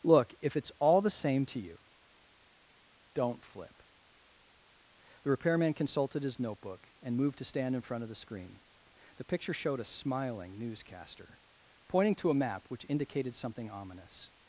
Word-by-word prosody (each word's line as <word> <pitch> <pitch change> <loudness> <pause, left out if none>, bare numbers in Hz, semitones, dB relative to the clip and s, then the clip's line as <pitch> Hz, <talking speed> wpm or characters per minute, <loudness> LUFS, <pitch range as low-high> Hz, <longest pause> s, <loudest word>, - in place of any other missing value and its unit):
"Look, 165 - +8
if 145 0 -1
it's 150 - -1
all 165 +6 +9
the 210 - +4
same 135 -7 +2
to 130 - -6
you...." 85 -5 -12 1.3
"Don't 120 -1 -1
flip." - - -16 1.4
The 140 - -1
repairman 160 +4 +4
consulted 145 -1 -1
his 130 -3 -3
notebook, 105 -5 -7
and 120 -2 -2
moved 140 0 +2
to - - -7
stand 130 -1 -1
in 125 - -3
front 115 -1 -6
of 115 - -9
the 110 - -10
screen. 95 -4 -10 0.6
The - - -9
picture 180 0 -2
showed 135 -4 -1
a - - -7
smiling 120 -7 -4
newscaster, 115 -1 -11 0.5
pointing 195 +2 +5
to 175 - +1
a - - +5
map 135 -4 0
which 125 - -9
indicated 140 -3 -2
something 115 -3 -7
ominous. 95 -2 -13
130 Hz, 155 wpm, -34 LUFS, 115-145 Hz, 1.4 s, all